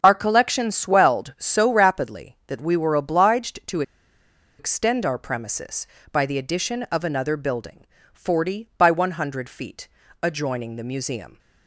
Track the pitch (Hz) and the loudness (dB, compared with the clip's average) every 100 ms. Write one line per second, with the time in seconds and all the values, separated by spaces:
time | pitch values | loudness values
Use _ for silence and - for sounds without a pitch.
0 | 190 202 214 226 247 - 233 - - 190 | 6 6 2 2 2 -2 -2 -4 2 6
1 | 156 113 139 - - - 226 220 190 - | 6 4 -6 -12 -4 2 2 6 4 4
2 | 120 98 - _ _ 127 151 170 160 151 | -8 -8 -18 _ _ -6 -2 0 2 0
3 | 143 165 196 247 233 - - 175 139 _ | 0 4 4 2 -4 -14 -8 -6 -6 _
4 | _ _ _ _ _ _ - - 220 254 | _ _ _ _ _ _ -8 -2 0 0
5 | 175 123 - 120 110 - - - - _ | -2 -4 -4 -6 -6 -10 -10 -12 -12 _
6 | - 147 139 139 131 175 - 240 247 160 | -4 -2 0 -4 -4 -4 -4 -6 -4 -4
7 | 165 139 135 151 139 123 80 - _ _ | -2 -4 -2 -4 -2 -4 -8 -20 _ _
8 | _ _ - 165 165 202 226 _ 175 165 | _ _ -2 0 0 -4 -10 _ 4 4
9 | 185 165 147 135 127 - 120 - - _ | -2 -2 -6 -6 -10 -12 -14 -12 -20 _
10 | _ _ 170 147 147 127 117 117 117 135 | _ _ -6 -2 -4 -4 -6 -8 -6 -6
11 | 127 120 67 - _ _ | -6 -8 -10 -20 _ _